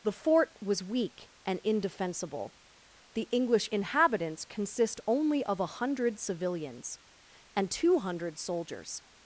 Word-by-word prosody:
The 215 Hz, -, +1 dB
fort 315 Hz, +10 st, +4 dB
was 200 Hz, -2 st, 0 dB
weak 220 Hz, +1 st, -4 dB, 0.2 s
and 190 Hz, -1 st, -1 dB
indefensible. 195 Hz, -4 st, -2 dB, 0.6 s
The 225 Hz, -, -3 dB
English 240 Hz, -3 st, +4 dB
inhabitants 210 Hz, -, +3 dB
consist 210 Hz, +2 st, +1 dB
only 285 Hz, +4 st, +3 dB
of 200 Hz, -1 st, -1 dB
a 190 Hz, -, +2 dB
hundred 240 Hz, -, -1 dB
civilians, 175 Hz, -, -3 dB, 0.6 s
and 195 Hz, -2 st, +1 dB
two 340 Hz, -, +5 dB
hundred 170 Hz, -, -5 dB
soldiers. 170 Hz, -3 st, -4 dB
205 Hz, 125 wpm, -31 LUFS, 180-245 Hz, 0.6 s, two